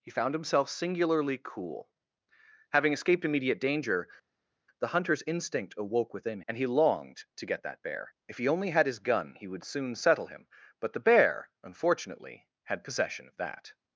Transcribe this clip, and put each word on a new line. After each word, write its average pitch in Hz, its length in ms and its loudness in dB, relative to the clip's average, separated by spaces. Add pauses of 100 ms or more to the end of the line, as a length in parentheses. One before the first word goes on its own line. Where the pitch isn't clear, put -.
He 120 100 -16
found 123 220 0
himself 151 360 0
singularly 160 720 0
cool. 78 480 -8 (840)
Having 147 200 4
escaped 175 320 2
immediate 131 340 0
danger, 123 500 0 (720)
the 120 80 -2
hunter's 175 400 0
instinct 156 500 -4
awoke 110 360 0
within 101 340 -6
and 113 100 -6
he 131 80 0
longed 123 580 2 (140)
to - 80 -10
get 90 180 -4
that 69 200 -10
bear. 73 300 -8 (140)
If - 100 -14
he 120 100 -2
only 175 240 0
had 151 160 4
his 120 120 -4
gun, 92 400 0
he 101 80 -12
would 92 160 -8
soon 131 320 -6
settle 147 320 4
him, - 200 -18 (320)
but 110 140 -4
the - 60 -4
bear, 123 500 6 (140)
unfortunately, 92 840 -4 (160)
had - 200 -6
possession - 440 -4
of - 100 -20
that. - 380 -10 (200)